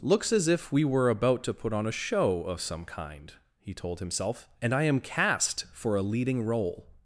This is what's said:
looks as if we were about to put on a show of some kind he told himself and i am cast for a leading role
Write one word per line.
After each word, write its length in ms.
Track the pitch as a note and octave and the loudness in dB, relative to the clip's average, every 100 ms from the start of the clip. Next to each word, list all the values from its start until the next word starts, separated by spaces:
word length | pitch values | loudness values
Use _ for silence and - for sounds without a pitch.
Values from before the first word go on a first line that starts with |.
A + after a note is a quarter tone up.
looks 300 | B2 G#3+ - | 4 2 4
as 140 | A3 D#3+ | 2 2
if 240 | E3+ - | 0 2
we 120 | C#3 | 2
were 280 | D3+ C3 B2 | 4 4 4
about 320 | G#2 B2 A#2+ | 4 2 2
to 100 | - | -2
put 200 | - A2+ | -4 -2
on 120 | G#2+ | 0
a 60 | A2 | -2
show 500 | - - G#3 C3 F2+ | -4 -2 2 2 2
of 140 | E2+ F2 | -2 -6
some 260 | - E2 | -6 -8
kind 480 | E2+ - D2+ D2+ D2+ - _ _ | -10 -10 -10 -12 -18 -20 _ _
he 160 | - | -12
told 240 | F#2 F2 F2 | -8 -6 -6
himself 500 | F2+ - G2 B2+ - - | -6 -4 -4 -4 -12 -4
and 140 | A#2+ | 0
i 80 | C3 | 2
am 180 | D#3 C3+ | 4 2
cast 680 | - - G3 A2+ - - | 0 0 0 2 -2 -4
for 300 | - - A#2 | -10 -6 0
a 60 | G2+ | 0
leading 400 | G2 A2+ C3 B2+ | 2 0 0 0
role 460 | A2 A#2 F2+ - - - | 0 0 -2 -4 -14 -20